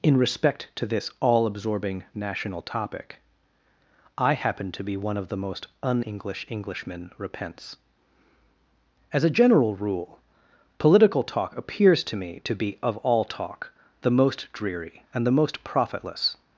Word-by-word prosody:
In 145 -4 +6
respect 125 -1 +1
to - - -3
this - - -2
all 120 -2 +4
absorbing 105 -3 -3
national 100 -3 -5
topic, - - -7 1.0
I - - +4
happen 95 -2 -3
to 100 - -8
be 100 0 -4
one 105 +1 -3
of 100 -2 -5
the 95 - -5
most 95 -1 -6 0.2
un 125 -2 +1
English 105 -4 -6
Englishmen 95 -4 -8
repents. - - -10 1.4
As 145 +2 +2
a 165 - +5
general 155 - +6
rule, 100 -3 -5 0.6
political 205 +7 +7
talk - - -4
appears 190 -7 +5
to 110 - -5
me 90 -3 -9
to 115 - -1
be 100 -1 -4
of 120 -3 -1
all 115 -3 +2
talk - - -9 0.3
the 125 - +3
most 130 +2 +3
dreary 90 -6 -7
and 125 -1 -1
the 125 - +4
most 150 +2 +2
profitless. - - -1
105 Hz, 150 wpm, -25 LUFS, 100-125 Hz, 1.4 s, political